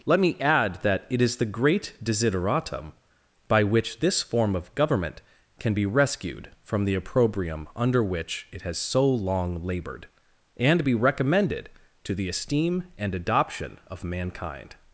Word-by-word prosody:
Let 170 +4 +5
me 180 -4 +3
add 135 - +3
that 95 -1 0
it 125 -1 0
is 120 0 +3
the 120 - +1
great 140 - +1
desideratum 105 -8 -1 0.5
by 110 -1 +5
which 110 +2 +1
this 175 +4 +3
form 110 -4 +1
of 90 0 -7
government 140 - 0 0.4
can 110 - 0
be 105 0 +1
rescued 140 +7 0
from 105 -2 -2
the 100 -1 +1
opprobrium 95 - 0
under 120 +1 +2
which 85 -5 -4
it - - -13
has - - -4
so 130 +1 +3
long 95 -8 -1
labored, 90 -2 -7 0.5
and 155 +7 +4
be 135 -4 +2
recommended 140 - +2 0.4
to - - -3
the 95 -3 -4
esteem 170 - -1
and 100 -2 -4
adoption 90 -2 -1
of - - -13
mankind. 90 +1 -7
110 Hz, 155 wpm, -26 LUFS, 95-135 Hz, 0.5 s, Let